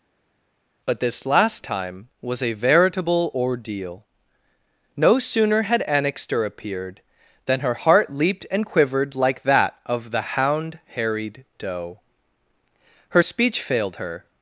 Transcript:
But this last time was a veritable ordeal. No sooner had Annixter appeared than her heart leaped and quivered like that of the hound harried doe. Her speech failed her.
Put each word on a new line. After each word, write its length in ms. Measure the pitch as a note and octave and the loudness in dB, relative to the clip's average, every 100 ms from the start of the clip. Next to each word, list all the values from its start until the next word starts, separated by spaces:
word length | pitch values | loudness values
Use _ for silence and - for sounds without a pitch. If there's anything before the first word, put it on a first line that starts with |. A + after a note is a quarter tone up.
| _ _ _ _ _ _ _ _ - | _ _ _ _ _ _ _ _ -4
But 140 | A#2+ | -2
this 260 | A#2+ - C3+ | -2 -2 2
last 380 | D3 A3 - | 2 2 0
time 460 | - G2+ F#2 F#2 A#2 _ | -4 -6 -6 -10 -18 _
was 200 | B2 B2+ | -4 -2
a 120 | A#2+ | -2
veritable 760 | G#2+ B2 D#3 F#3 F#3 E3 F3 E3+ | 0 4 4 4 0 0 0 0
ordeal. 720 | B2+ B2+ B2 A2 G2+ F2+ F2 _ _ _ _ _ _ _ _ _ - | -2 -2 -4 -6 -6 -6 -10 _ _ _ _ _ _ _ _ _ 2
No 240 | D#3 B3+ | 4 4
sooner 440 | - A3+ G#3+ G#3+ | 2 2 2 2
had 180 | G3+ A#3 | 0 -2
Annixter 600 | - C#3+ C#3+ - - B2+ G#2+ | 0 0 -2 -4 -2 -2 -2
appeared 560 | - G#2+ F#2+ F#2 F#2+ _ _ _ _ - | -6 -8 -6 -8 -12 _ _ _ _ -4
than 140 | C3 | -2
her 140 | C3 | 0
heart 360 | A#2+ E3 F#3+ - | 0 4 4 4
leaped 360 | C#3 F3+ F#3+ - | -2 -2 -2 -4
and 140 | G3 A3 | -4 0
quivered 500 | F3 C#3 C3+ C#3 B2+ | 2 4 2 -2 0
like 280 | C3 C3 | 0 0
that 320 | C3+ C3+ F#2+ - - | 2 4 2 -2 -4
of 260 | A#2+ A2+ | -4 -2
the 100 | A2+ | -6
hound 580 | - - C3+ D3+ D#3+ D#3+ _ | -4 -2 0 0 -4 -12 _
harried 580 | - A2+ G#2+ A2 A2 _ _ | -4 -2 -2 -6 -12 _ _
doe. 420 | G2+ F2+ F2 F2+ _ _ _ _ _ _ _ _ _ _ _ | -8 -6 -8 -12 _ _ _ _ _ _ _ _ _ _ _
Her 140 | F3 | 2
speech 400 | E3 - A#3+ - | 2 2 0 0
failed 340 | - A#2+ G2+ - | -2 -2 -2 -6
her. 300 | F2+ E2+ _ _ | -10 -10 _ _